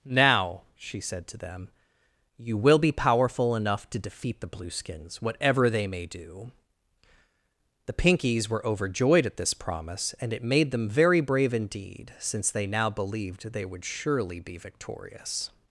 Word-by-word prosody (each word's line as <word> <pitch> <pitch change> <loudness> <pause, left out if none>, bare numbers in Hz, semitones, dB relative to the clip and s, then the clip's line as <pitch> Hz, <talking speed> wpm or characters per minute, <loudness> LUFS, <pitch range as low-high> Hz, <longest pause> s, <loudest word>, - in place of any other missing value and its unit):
"Now," 125 - +5
she - - -10
said - - -7
to - - -12
them, 90 +2 -12 0.7
"you 115 -2 -6
will 145 +8 +7
be 160 -1 +4
powerful 120 -2 +2
enough 105 -2 -2
to - - -5
defeat - - -9
the - - -10
Blueskins, 85 -2 -10
whatever 125 +2 +2
they 110 -3 -1
may 90 -3 -8
do." 95 +6 -15 1.3
The - - -7
Pinkies 125 - +3
were 110 0 -4
overjoyed 110 - +3
at - - -6
this - - +1
promise 85 +4 -6
and 120 -3 -5
it 120 - -7
made 140 +4 +3
them 115 -4 -2
very 165 +9 +5
brave 135 -3 +1
indeed, 105 -4 -7
since 105 -1 -1
they 105 -1 -3
now 110 +2 0
believed 100 0 -7
they 105 -3 -6
would 90 0 -12
surely 120 -13 -3
be 85 0 -14
victorious. - - -8
110 Hz, 155 wpm, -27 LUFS, 95-130 Hz, 1.3 s, will